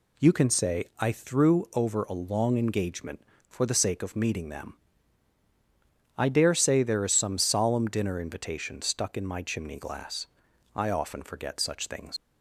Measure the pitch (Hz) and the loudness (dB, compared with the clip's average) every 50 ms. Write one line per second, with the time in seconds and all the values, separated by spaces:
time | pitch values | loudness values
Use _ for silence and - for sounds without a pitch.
0 | _ _ _ _ 139 156 175 - 143 123 - - 107 90 85 87 - - _ - | _ _ _ _ 6 6 6 6 4 4 4 2 2 0 0 -2 -4 -6 _ -2
1 | 110 113 113 - - - 127 135 147 160 170 175 - - - 123 120 113 113 107 | -2 -2 -2 -4 -10 -2 2 4 6 6 6 4 0 -2 -2 0 0 0 0 -2
2 | 101 - 95 90 90 90 101 107 113 120 123 120 117 113 101 107 90 87 85 - | -4 -2 -4 -6 -4 -2 0 0 2 2 2 2 0 0 0 0 -2 -2 -4 -8
3 | - 78 73 - _ _ _ _ _ _ - - 127 110 123 - - 101 90 - | -12 -12 -12 -12 _ _ _ _ _ _ -2 -2 -2 0 2 2 2 2 0 -2
4 | 104 95 - 107 113 117 104 95 82 76 73 71 69 73 - _ _ _ _ _ | -6 -6 -2 0 0 0 0 -2 -6 -8 -10 -12 -12 -14 -18 _ _ _ _ _
5 | _ _ _ _ _ _ _ _ _ _ _ _ _ _ _ _ _ _ _ _ | _ _ _ _ _ _ _ _ _ _ _ _ _ _ _ _ _ _ _ _
6 | _ _ _ - 127 139 131 151 160 170 170 - - - 135 135 127 117 110 104 | _ _ _ 0 0 4 4 6 6 6 4 4 4 4 4 4 4 4 2 0
7 | 101 98 - - - 104 98 92 - - - 104 110 117 120 117 117 107 - 110 | 2 2 2 0 0 0 0 0 0 2 2 2 4 4 4 2 0 0 0 -2
8 | 104 98 92 87 87 82 82 - - - 80 76 - - - 76 - - - - | -2 0 -2 -2 -4 -6 -8 -8 -6 -6 -6 -6 -8 -10 -10 -6 -6 -6 -4 -4
9 | 107 - - 107 98 95 90 90 90 - - 85 80 76 78 - 76 73 71 69 | -4 -4 -4 -6 -6 -4 -6 -6 -6 -6 -8 -8 -8 -8 -10 -10 -10 -10 -10 -10
10 | - - - - - _ _ _ _ _ _ _ _ _ _ - 107 107 98 80 | -10 -10 -10 -10 -12 _ _ _ _ _ _ _ _ _ _ -4 -2 0 0 -2
11 | 73 - - 71 - - - 73 - 71 - - - - 73 - - - - - | -4 -6 -8 -14 -12 -12 -12 -10 -8 -10 -4 -4 -4 -4 -4 -8 -8 -10 -10 -12
12 | - - - - _ _ _ _ | -12 -12 -12 -14 _ _ _ _